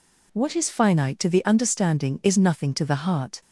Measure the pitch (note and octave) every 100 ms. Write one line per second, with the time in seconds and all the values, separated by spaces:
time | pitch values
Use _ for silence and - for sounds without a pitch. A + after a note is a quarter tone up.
0 | _ _ _ G#3 D4 E4+ D#4 - G#3 E3+
1 | C3+ C#3 F#3 F#3 G3+ A3 A#3+ - F3+ D3+
2 | C3+ C#3+ G3 F#3+ F#3 D#3 C#3+ C3+ D3 C#3
3 | E3+ D#3+ B2+ - _